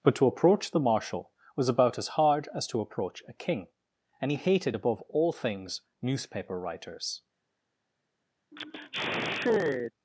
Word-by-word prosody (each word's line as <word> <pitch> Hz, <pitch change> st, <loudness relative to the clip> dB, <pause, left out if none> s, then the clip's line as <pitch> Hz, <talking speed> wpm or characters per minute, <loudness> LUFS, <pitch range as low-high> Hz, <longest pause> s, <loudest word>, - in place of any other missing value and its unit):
But 140 Hz, -, +6 dB
to 135 Hz, -, +6 dB
approach 180 Hz, -, +5 dB
the 170 Hz, -, +3 dB
marshal 115 Hz, -7 st, 0 dB, 0.2 s
was 130 Hz, -1 st, +1 dB
about 125 Hz, -1 st, +4 dB
as -, -, -4 dB
hard 150 Hz, -1 st, +5 dB
as -, -, -1 dB
to 115 Hz, -, -2 dB
approach 105 Hz, -, -6 dB
a -, -, -16 dB
king, -, -, -4 dB, 0.5 s
and 130 Hz, -, -1 dB
he 145 Hz, -, 0 dB
hated 175 Hz, -5 st, +2 dB
above 115 Hz, +1 st, -1 dB
all 160 Hz, +2 st, +2 dB
things 95 Hz, -, -5 dB, 0.2 s
newspaper 110 Hz, -7 st, -4 dB
writers. 90 Hz, -2 st, -7 dB
130 Hz, 130 wpm, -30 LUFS, 110-150 Hz, 0.5 s, But